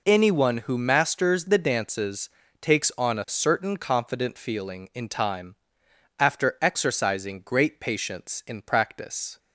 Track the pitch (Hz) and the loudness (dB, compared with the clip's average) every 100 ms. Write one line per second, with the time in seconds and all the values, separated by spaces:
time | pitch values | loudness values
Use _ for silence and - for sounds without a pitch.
0 | - 214 220 165 131 117 127 123 123 139 | 6 6 6 6 2 2 -2 -2 2 2
1 | 160 - 180 180 175 202 156 120 107 - | 2 0 0 0 2 2 2 -2 -2 -4
2 | 101 98 - _ _ _ - 151 - - | -4 -4 -12 _ _ _ 2 4 2 -2
3 | 123 110 98 - 151 165 190 196 - 123 | -2 0 -4 -2 0 0 -2 -8 0 -2
4 | 120 123 127 - - 107 98 92 95 123 | 0 -4 -4 -6 -8 -6 -6 -12 -12 -12
5 | 113 - 107 95 90 - _ _ _ _ | -8 -4 -4 -4 -12 -20 _ _ _ _
6 | _ - 139 - 135 - 165 - 139 - | _ 0 0 2 -2 2 -2 0 -2 0
7 | 104 98 98 98 - 123 151 _ - 107 | -2 -2 -6 -12 -2 0 0 _ -6 -4
8 | - 92 - - - 110 - 120 107 - | -6 -10 -10 -12 -10 -14 0 0 0 -6
9 | - - - - _ | -12 -10 -12 -14 _